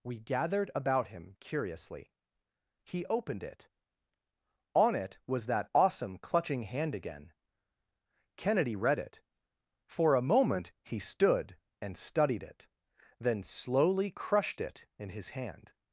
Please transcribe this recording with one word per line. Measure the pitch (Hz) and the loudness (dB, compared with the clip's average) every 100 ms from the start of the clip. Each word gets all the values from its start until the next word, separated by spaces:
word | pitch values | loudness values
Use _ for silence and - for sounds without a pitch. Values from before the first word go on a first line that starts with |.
We | 123 117 | -6 -8
gathered | 113 127 165 202 202 | -2 0 2 0 0
about | - 135 131 110 | -2 2 2 0
him, | 95 87 98 | -10 -16 -18
curiously. | - 151 104 80 - 76 - _ _ _ _ _ _ _ | -6 -4 -4 -6 -10 -12 -14 _ _ _ _ _ _ _
He | - 180 170 | -8 -6 -2
opened | 233 190 107 | -2 -2 -6
it. | 85 - - _ _ _ _ _ _ _ _ _ _ | -8 -12 -20 _ _ _ _ _ _ _ _ _ _
On | 160 226 | 4 4
it | 151 95 - - | 2 -4 -10 -4
was | 127 110 | -4 0
that | 113 - | -2 2
awesome | 147 185 - 107 92 | 4 4 2 -6 -8
Clutching | - 170 170 131 | 0 0 0 -4
Hand | 104 127 160 | -4 -4 -4
again. | 107 87 73 80 _ _ _ _ _ _ _ _ _ _ - | -4 -8 -12 -18 _ _ _ _ _ _ _ _ _ _ -4
Kennedy | 190 220 131 101 | 0 2 2 2
read | 117 139 | 2 2
it. | 69 - _ _ _ _ _ _ _ | -4 -14 _ _ _ _ _ _ _
For | - 160 | 2 4
a | 135 | 4
moment | 127 233 214 95 87 _ | 6 4 4 2 -2 _
he | - 110 | -8 -6
stood | - - 196 107 80 - _ _ | -6 4 4 4 0 -14 _ _
and | 101 92 | -10 -8
studied | - 160 147 107 | -4 0 2 0
it, | 80 - - _ _ _ _ _ | -6 -18 -20 _ _ _ _ _
then | 120 110 | 0 0
slowly | - - - 127 165 190 202 | -4 -8 0 2 4 2 -4
crushed | - - 208 - - | -6 0 0 0 -6
it | 82 - _ - | -8 -8 _ -12
in | 101 | -10
his | 101 - | -8 -10
hand. | 135 117 76 - _ _ | -8 -10 -12 -20 _ _